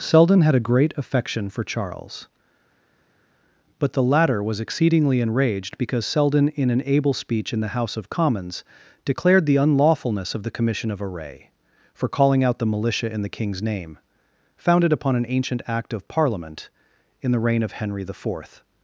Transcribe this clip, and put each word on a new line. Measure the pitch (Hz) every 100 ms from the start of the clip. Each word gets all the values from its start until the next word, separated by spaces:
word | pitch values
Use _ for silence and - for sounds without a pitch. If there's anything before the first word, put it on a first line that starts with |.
Selden | - 160 170 196
had | 156
a | 131 113
great | 123 156 -
affection | - 127 - 117 101
for | -
Charles; | 110 117 95 85 85 - - _ _ _ _ _ _ _ _ _ _ _ _ _ _ _
but | 139
the | 139
latter | 127 147 165 107
was | 104 104
exceedingly | 110 - 165 165 147 127
enraged | 117 117 135 98 95 -
because | 120 123
Selden | - 151 147 143 143
in | - 127
an | 120
able | 135 143 139
speech | 127 - 113 -
in | 113
the | 107
House | 123 117 -
of | 98
Commons | - 160 107 90 - - - - _
declared | - 131 180 190 147
the |
unlawfulness | 139 147 139 151 156 123 104 90
of | 110
the | 107
Commission | - 117 107 110
of | 101
Array, | 98 90 76 67 _ _ _ _ _
for | _ 123
calling | - 139 135
out | 131 120
the | 110
Militia | 107 113 - 113
in | 107
the | 101
King's | - 107 95
name, | 107 101 82 76 _ _ _ _ _
founded | _ - 175 170
upon | 151 139
an | 123 120
ancient | 127 127 123 -
Act | 117 -
of | 107 _
Parliament | - 147 98 80 78 - _ _ _ _ _
in | 131
the | 120
reign | 117 117
of | 107
Henry | - 104 101
the | 92
Fourth. | 95 117 87 73 - _ _